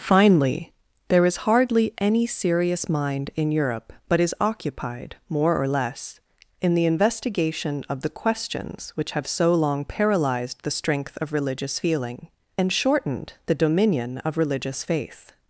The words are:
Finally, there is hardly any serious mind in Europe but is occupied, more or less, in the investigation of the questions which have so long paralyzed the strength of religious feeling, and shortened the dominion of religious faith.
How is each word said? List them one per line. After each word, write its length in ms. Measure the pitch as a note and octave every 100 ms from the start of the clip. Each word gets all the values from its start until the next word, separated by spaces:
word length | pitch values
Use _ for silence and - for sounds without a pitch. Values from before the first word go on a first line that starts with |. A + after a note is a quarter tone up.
Finally, 720 | - F#3+ G#3 F3 C3+ - - _ _ _ _
there 180 | F3+ F3+
is 180 | -
hardly 480 | - A#3 B3+ A3+ A3 -
any 260 | G3+ A3+
serious 640 | A#3 - F3+ E3+ F3 F3 -
mind 400 | D3+ C#3+ C#3 C#3
in 160 | - D3+
Europe 420 | D#3 C#3 A2+ - - _
but 100 | E3+
is 140 | F3 -
occupied, 760 | G#3 A3 D3+ - B2+ A#2+ B2+ - _
more 320 | D3+ D#3 D#3+
or 60 | C3+
less, 520 | C#3 B2 - - - _ _ _ _
in 140 | F3+
the 140 | E3+ E3
investigation 960 | E3 G#3+ - A#3+ G3 D#3+ D#3 D3+ C#3+ -
of 140 | C#3
the 80 | D3+
questions 840 | - A3+ A3+ - - - - -
which 160 | - D3+
have 180 | D3+ C#3+
so 260 | - E3+
long 300 | F3 D3+ C#3+
paralyzed 800 | C#3+ - G#3+ G3 C#3+ B2 B2+ -
the 60 | D3
strength 480 | - - C#3+ C#3 -
of 120 | D3+
religious 480 | D3+ C#3 C3+ C#3 -
feeling, 500 | E3+ D#3 A#2+ B2 - _ _ -
and 160 | F#3
shortened 580 | - C4 C#4+ D3+ B2 - - -
the 80 |
dominion 640 | D3 D#3+ E3 A3 D3 A#2+ B2+
of 180 | D#3+ D#3
religious 480 | D#3 C3+ C3+ C3+
faith. 480 | - D#3+ A2 - - _